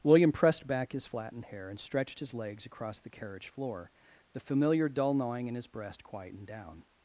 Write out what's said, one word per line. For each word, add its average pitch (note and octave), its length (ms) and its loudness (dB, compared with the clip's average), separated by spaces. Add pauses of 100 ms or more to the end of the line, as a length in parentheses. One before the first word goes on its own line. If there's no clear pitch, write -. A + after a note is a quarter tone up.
William D#3+ 280 10
pressed - 340 4
back C3 280 -2
his C3+ 140 -6
flattened A#2 420 -8
hair F#2+ 240 -12
and G#2 100 -10
stretched - 400 -4
his C#3 140 -10
legs G#2+ 320 -8
across - 340 -10
the A2+ 100 -16
carriage G2 380 -14
floor. G#2+ 440 -8 (440)
The C3 60 -8
familiar D3+ 500 4
dull C#3 240 0
gnawing B2 340 -2
in A#2 60 -6
his A#2+ 140 -8
breast G#2 360 -12
quietened F#2+ 440 -12
down. E2+ 380 -14 (180)